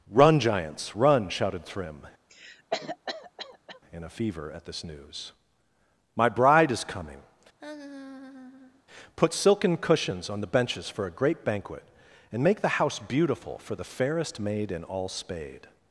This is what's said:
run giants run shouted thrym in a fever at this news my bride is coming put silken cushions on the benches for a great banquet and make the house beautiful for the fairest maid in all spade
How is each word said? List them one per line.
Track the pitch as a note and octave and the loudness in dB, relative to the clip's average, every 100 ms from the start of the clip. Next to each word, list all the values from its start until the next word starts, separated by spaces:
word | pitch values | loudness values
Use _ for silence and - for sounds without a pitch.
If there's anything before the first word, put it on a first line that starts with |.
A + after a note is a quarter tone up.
| _ | _
run | G#2 D3+ D#3 | 8 8 8
giants | A2+ G2+ D#2+ D2 - | 4 0 -4 -8 -10
run | G2+ C3+ C#3 F2+ | 2 4 4 0
shouted | - G2+ F#2 | -2 -2 -4
thrym | D#2+ G2+ E2+ D2 - _ _ - - - _ - - - - D#5+ - - C#5 - - - _ | -10 -10 -10 -12 -20 _ _ -20 -20 -20 _ -10 -8 -12 -12 -14 -16 -16 -18 -18 -20 -20 _
in | E2+ | -14
a | E2 | -14
fever | - A2+ E2+ D2+ | -6 -6 -6 -10
at | D#2 | -12
this | - D#2+ | -12 -12
news | F2 D2 C#2+ - - _ _ _ _ _ _ _ _ | -12 -14 -16 -16 -16 _ _ _ _ _ _ _ _
my | - A#2 | 0 2
bride | G#2+ C3 D#3 D#3+ | 6 6 8 6
is | A2+ | 0
coming | - G2 D#2 C#2 - _ _ _ D4 D4+ C#4+ C#4 C4+ C4+ C4+ C4+ B3+ C4 C4 _ _ - - - | -4 -10 -10 -14 -20 _ _ _ -16 -16 -16 -16 -16 -18 -20 -20 -20 -20 -20 _ _ -20 -20 0
put | E3 | 0
silken | - G3 G3+ F#3 E3 | 4 4 6 2 0
cushions | - D#3 - F2+ F2 | 2 2 2 -6 -8
on | G#2 | -8
the | G2+ | 0
benches | C3 A#2+ G2+ - | 0 0 -4 -8
for | - F#2+ | -6 -8
a | |
great | E2 C#3 D#3+ | 0 0 0
banquet | - G#2 - D2+ - _ - - _ | -2 -4 -6 -14 -16 _ -20 -20 _
and | A2+ | 2
make | D#3 G#3 | 2 2
the | D#3+ - | 0 0
house | D3+ - | -2 -2
beautiful | G#2 B2+ E3 A2+ - B1 | -4 0 0 0 -6 -12
for | - F#2+ | -10 -10
the | |
fairest | F2+ - C3 E3 D#3 - | -10 -4 -2 -2 -6 -6
maid | G#2 G#2 G#2 | -4 -2 -4
in | F2 | -6
all | E2 F#2+ F#2 | -6 -6 -6
spade | - - F2 C#2+ C2 - _ _ | -10 -10 -10 -10 -14 -20 _ _